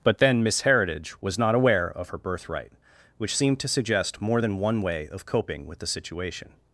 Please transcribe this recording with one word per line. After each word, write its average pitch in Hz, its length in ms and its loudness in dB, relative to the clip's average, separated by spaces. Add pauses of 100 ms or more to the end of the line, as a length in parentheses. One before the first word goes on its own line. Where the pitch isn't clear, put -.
But 110 140 4
then 127 240 4
Miss 113 200 2
Heritage 92 600 2
was 98 160 -4
not 113 180 2
aware 110 340 4
of 87 200 -10
her - 80 -10
birthright, 82 540 -8 (460)
which 107 200 -4
seemed 139 260 2
to - 80 -6
suggest 107 520 0
more 113 200 2
than 104 200 0
one 110 220 0
way 82 280 -2
of - 160 -12
coping 76 420 -4
with 78 120 -14
the 85 80 -8
situation. - 680 -8 (180)